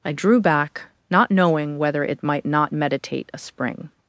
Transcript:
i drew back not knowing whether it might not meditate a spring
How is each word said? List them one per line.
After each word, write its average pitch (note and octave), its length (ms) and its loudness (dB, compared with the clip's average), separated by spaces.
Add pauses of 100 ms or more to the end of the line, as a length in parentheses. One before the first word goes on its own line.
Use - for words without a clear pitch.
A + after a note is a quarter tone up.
i D#3 80 -4
drew G#3 300 2
back D3+ 400 0 (280)
not F#3+ 220 4
knowing D#3 460 2
whether D3 260 0
it - 200 -4
might D3 220 -2
not D3 280 0
meditate C#3 600 -4
a E3 40 -14
spring - 520 -8 (180)